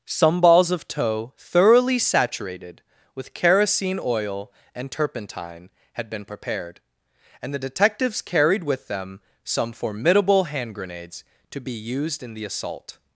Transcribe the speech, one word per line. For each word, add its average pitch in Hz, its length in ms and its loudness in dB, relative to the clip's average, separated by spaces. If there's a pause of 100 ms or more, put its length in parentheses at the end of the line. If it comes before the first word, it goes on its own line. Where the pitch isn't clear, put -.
Some 170 360 2
balls 170 300 6
of 175 160 -4
tow 113 500 -2
thoroughly 240 600 4
saturated 92 800 -2 (340)
with - 180 -10
kerosene 190 680 2
oil 104 500 -2 (220)
and 131 180 -8
turpentine 92 800 -6 (240)
had 113 160 -6
been 104 160 -8
prepared, 101 540 -8 (640)
and 135 120 -6
the 143 60 -4
detectives 214 640 0
carried 175 420 2
with 143 240 -2
them 95 340 -6 (220)
some 117 300 -2
formidable 175 720 2
hand 127 300 -6
grenades 87 480 -10 (280)
to 143 80 -8
be 127 120 -8
used 123 520 -4
in 117 100 -10
the 107 120 -6
assault. - 520 -8 (180)